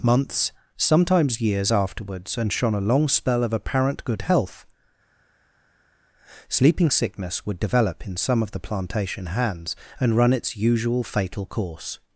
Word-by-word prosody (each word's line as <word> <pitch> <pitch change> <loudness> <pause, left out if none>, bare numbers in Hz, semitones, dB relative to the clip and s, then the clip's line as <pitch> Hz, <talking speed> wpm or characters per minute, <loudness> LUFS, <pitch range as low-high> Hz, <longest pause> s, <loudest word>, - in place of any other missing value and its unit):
Months, 125 +3 +2 0.3
sometimes 160 -7 +3
years 100 -2 +1
afterwards, 95 -2 -2
and 115 -4 -2
shone 115 +1 +1
a 100 - -1
long 130 +9 +3
spell 125 -3 +2
of 115 -1 -2
apparent 130 +5 -1
good 110 -5 -3
health, 90 - 0 1.8
Sleeping 160 +4 +4
Sickness 95 -7 -1
would 100 -4 -5
develop 110 -5 0
in 90 - -7
some 120 +5 +1
of 110 - -4
the - - -6
plantation 95 -1 -5
hands 90 -3 -3 0.2
and 115 -3 +2
run 120 +1 +5
its 125 -3 -1
usual 120 +3 +1
fatal 100 -1 -3
course. 90 -6 -7
115 Hz, 145 wpm, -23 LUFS, 100-125 Hz, 1.8 s, run